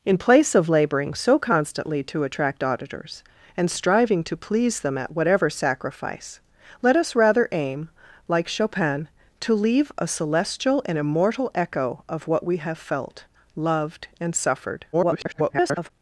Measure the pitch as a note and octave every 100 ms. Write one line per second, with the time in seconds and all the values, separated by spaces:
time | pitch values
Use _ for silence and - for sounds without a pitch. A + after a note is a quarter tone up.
0 | - F#3 - C4 D4+ G#3+ E3 D#3 D3+ C#3
1 | C#3+ D3 - C#4 A#3+ E3 D3 - - D3
2 | C3 D#3+ C#3 - C#3+ - C3 B2 C3+ -
3 | D#3 - _ _ - - F3 - F3+ G#3
4 | A#3 F#3 D#3+ E3 - G#3+ A#3+ - C#3+ C3+
5 | B2+ D#3 D#3+ F#3+ D#3 - D3 B2+ C3 -
6 | - F#2+ - - _ _ - - B3 D#4
7 | E4 A#3+ A3 A3 - E3+ C3+ C3+ D#3+ _
8 | - - - E3+ E3+ - G#3+ - D#3+ C#3+
9 | D#3+ _ _ _ - G#3+ A3 B3 D4 -
10 | E3 - D#3 D#3 G3+ - C4 C#4 A3+ D#3+
11 | D3 D#3 G3 A3+ B3 F3+ E3+ D#3 B2+ -
12 | - D#3+ - D#3+ F3 F3 D#3+ D#3+ - C#3+
13 | - - - _ _ - D#3+ D#3+ D3+ -
14 | - _ E3+ - - C3 - - - D#3+
15 | F3 D#3+ - - D3+ - F4+ - E3 _